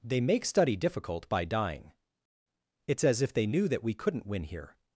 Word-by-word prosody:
"They 125 +1 0
make 225 - +2
study 175 - +4
difficult 85 -2 -4
by 85 - 0
dying. 105 +1 -3 0.9
It's - - 0
as 125 0 +4
if 135 - 0
they 115 - +2
knew 180 - +2
that 185 - -2
we 115 -1 -1
couldn't 210 - -3
win 100 -3 -5
here. 85 +2 -12
115 Hz, 195 wpm, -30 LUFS, 95-135 Hz, 0.9 s, study